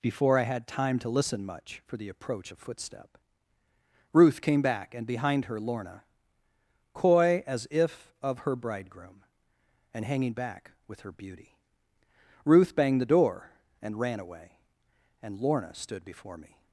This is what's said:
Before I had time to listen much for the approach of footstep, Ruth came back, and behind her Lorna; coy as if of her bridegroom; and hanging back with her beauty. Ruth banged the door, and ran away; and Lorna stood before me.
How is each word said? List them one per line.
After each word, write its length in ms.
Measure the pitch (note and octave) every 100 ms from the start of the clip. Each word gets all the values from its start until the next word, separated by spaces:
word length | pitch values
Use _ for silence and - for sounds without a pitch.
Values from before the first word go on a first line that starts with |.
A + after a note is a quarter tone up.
Before 380 | A#2+ - C#3 C3
I 40 |
had 220 | A#2+ B2
time 320 | A#2 - C3+ B2+
to 100 | A#2+
listen 360 | B2+ - A2
much 380 | G2 E2 - -
for 120 | _ G#2+
the 120 | G2+
approach 440 | - - G#2+ -
of 80 | F#2+
footstep, 600 | - A2+ - - - _ _ _ _ _ _ _ _ _ _
Ruth 280 | D#3+ E3 -
came 220 | - C#3+
back, 320 | C3+ A2 F#2
and 100 | A#2+
behind 420 | A2+ A#2+ C#3+ C#3+ B2+
her 120 | G#2+
Lorna; 440 | A2 A#2+ F#2 F2+ _ _ _ _ _ _ _ _ _
coy 500 | - F#3 F3 E3+ F3 -
as 200 | B2+ A#2
if 420 | D3+ E3 - - _
of 180 | C#3 B2
her 140 | D3
bridegroom; 680 | B2+ A#2 G2+ F#2+ F#2 F2+ G2 _ _ _ _ _ _ _
and 120 | A#2
hanging 280 | G#2+ C#3 B2+
back 380 | A#2 B2 F#2 - _ -
with 140 | G#2
her 100 | G2+
beauty. 460 | - G2 F#2 - _ _ _ _ _ _ _ _ _
Ruth 300 | D3 E3 F#3
banged 260 | - C#3 C3
the 40 |
door, 460 | B2 E3+ C3 F#2 - _ _ _
and 180 | G#2+ G#2+
ran 200 | B2 A2
away; 400 | F2+ E2+ F2 _ _ _ _ _ _ _
and 180 | A2 G2
Lorna 360 | C3 D3 E2+
stood 300 | - - G2
before 320 | F#2 F2 G2+ E2+
me. 220 | D2+ _ _